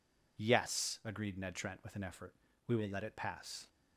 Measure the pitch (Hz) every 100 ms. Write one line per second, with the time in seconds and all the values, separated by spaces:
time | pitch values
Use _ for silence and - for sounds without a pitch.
0 | _ _ _ - 110 117 - - - -
1 | 113 101 104 92 95 90 101 92 107 104
2 | 92 - 90 _ _ _ - 117 104 98
3 | 107 - 104 82 - - - _ _